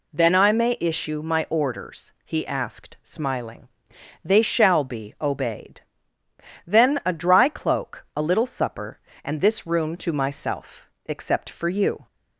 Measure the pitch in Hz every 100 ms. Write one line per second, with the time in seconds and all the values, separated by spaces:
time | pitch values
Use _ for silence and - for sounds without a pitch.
0 | _ 151 170 185 202 220 233 - 170 160
1 | - 151 160 160 - 160 143 104 87 -
2 | - _ _ 160 - 139 113 - - -
3 | - - 143 131 117 117 120 _ _ -
4 | - - 156 202 226 - 202 170 135 117
5 | 104 - 147 131 123 107 - - _ _
6 | _ _ _ _ - - - 208 254 294
7 | - 165 175 185 277 - 170 120 - -
8 | _ - 156 190 247 - 123 - 107 -
9 | _ - - 151 190 220 165 170 156 170
10 | - 147 139 139 123 90 - - _ _
11 | - 151 - 143 - - 170 190 180 101
12 | 127 _ _